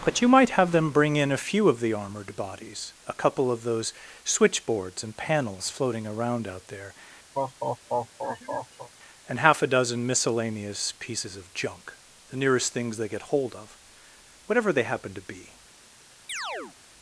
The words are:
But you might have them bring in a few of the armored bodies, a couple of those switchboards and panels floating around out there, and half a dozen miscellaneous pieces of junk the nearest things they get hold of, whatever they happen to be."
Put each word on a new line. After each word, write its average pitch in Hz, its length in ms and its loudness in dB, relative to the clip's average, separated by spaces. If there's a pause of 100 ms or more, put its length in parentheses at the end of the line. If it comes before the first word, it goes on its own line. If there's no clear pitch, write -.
But - 160 0
you 247 80 6
might 262 240 8
have 175 220 4
them 160 200 4
bring 147 260 6
in 143 120 2
a 135 80 2
few 202 300 2
of 117 140 4
the 113 100 2
armored 101 420 -6
bodies, 98 600 -10 (140)
a 110 60 -8
couple 139 360 2
of 117 140 -2
those 113 300 -2 (320)
switchboards 107 800 0
and 110 120 -10
panels 113 540 -2
floating 117 360 -4
around 113 440 -4
out 92 180 -12
there, 98 260 -14 (2250)
and 123 120 -4
half 156 200 6
a 147 80 2
dozen 120 380 2
miscellaneous 113 920 -2
pieces 104 360 -8
of 92 160 -18
junk 92 400 -8 (380)
the 131 60 -10
nearest 131 360 4
things 117 260 -4
they 113 100 -4
get 101 140 -6
hold 135 320 -2
of, 107 240 -18 (680)
whatever 214 260 2
they 135 100 2
happen 107 320 -4
to 98 80 -10
be." 92 360 -16 (1400)